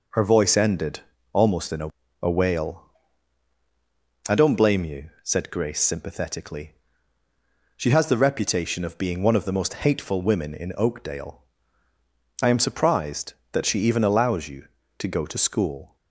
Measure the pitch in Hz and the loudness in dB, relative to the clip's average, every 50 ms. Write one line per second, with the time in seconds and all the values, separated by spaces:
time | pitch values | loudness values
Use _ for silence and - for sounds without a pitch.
0 | _ _ - 120 104 95 113 110 104 95 - 107 107 113 98 78 80 76 - - | _ _ -2 0 4 4 4 4 6 4 4 2 2 2 0 0 -4 -6 -6 -10
1 | - _ _ _ _ _ - 95 110 107 90 82 - - 82 78 78 78 _ _ | -18 _ _ _ _ _ 2 4 4 4 4 0 -4 -6 -6 -6 -8 -10 _ _
2 | _ _ _ _ - 90 87 87 90 92 87 82 78 82 92 90 _ _ _ _ | _ _ _ _ -2 0 2 2 2 2 2 0 -2 -4 -8 -12 _ _ _ _
3 | _ _ _ _ _ _ _ _ _ _ _ _ _ _ _ _ _ _ _ _ | _ _ _ _ _ _ _ _ _ _ _ _ _ _ _ _ _ _ _ _
4 | _ _ _ _ _ - 101 107 151 156 123 95 110 107 101 95 87 78 73 69 | _ _ _ _ _ 0 4 4 4 4 4 4 4 4 4 2 0 -4 -8 -10
5 | 71 80 _ _ _ - - 92 85 - - 90 80 76 76 - - - 85 80 | -12 -16 _ _ _ -2 -2 -2 -2 -2 -6 -6 -6 -4 -4 -2 -2 -2 -2 -4
6 | - 98 - - 87 - - 82 - - 80 76 76 80 _ _ _ _ _ _ | -8 -10 -8 -8 -8 -6 -8 -12 -12 -10 -12 -12 -12 -12 _ _ _ _ _ _
7 | _ _ _ _ _ _ _ _ _ _ _ _ _ _ _ _ - 120 131 160 | _ _ _ _ _ _ _ _ _ _ _ _ _ _ _ _ 0 4 4 4
8 | 156 - 127 113 131 139 139 - 104 - - 90 85 - - 90 87 85 - _ | 4 2 2 4 4 2 2 0 -4 -2 -2 -2 -2 -4 -6 -6 -6 -8 -6 _
9 | 95 90 87 90 95 110 113 101 - 95 95 95 90 - - - - 147 143 - | -4 -4 -2 2 2 4 4 4 0 0 -2 -2 -2 -4 -6 0 0 0 0 0
10 | - - 98 92 90 104 107 87 76 76 73 - 82 92 - - 107 120 117 - | -4 -4 -4 -2 0 0 0 0 -2 -6 -8 -8 -8 -8 -2 0 -2 -2 -2 -4
11 | _ 76 71 71 67 69 - _ _ _ _ _ _ _ _ _ _ _ _ _ | _ -10 -10 -10 -10 -14 -16 _ _ _ _ _ _ _ _ _ _ _ _ _
12 | _ _ _ _ _ _ _ - - 123 120 117 - 117 - - - 165 160 98 | _ _ _ _ _ _ _ 0 2 2 2 2 2 -2 0 0 2 2 2 2
13 | 76 73 73 - - - - _ _ _ - 87 78 - - 104 98 117 117 120 | -2 -4 -8 -8 -10 -12 -14 _ _ _ -4 -2 -2 0 -2 2 2 2 2 2
14 | 110 101 101 110 123 123 107 85 73 73 71 67 - _ _ _ _ _ _ _ | 2 4 4 2 2 2 0 -4 -6 -8 -14 -16 -18 _ _ _ _ _ _ _
15 | - 95 - 85 76 - - - - - - 117 98 80 69 69 80 - _ _ | -6 -4 -2 -4 -4 -4 -2 -2 -2 0 0 0 -2 -2 -2 -8 -14 -20 _ _
16 | _ _ | _ _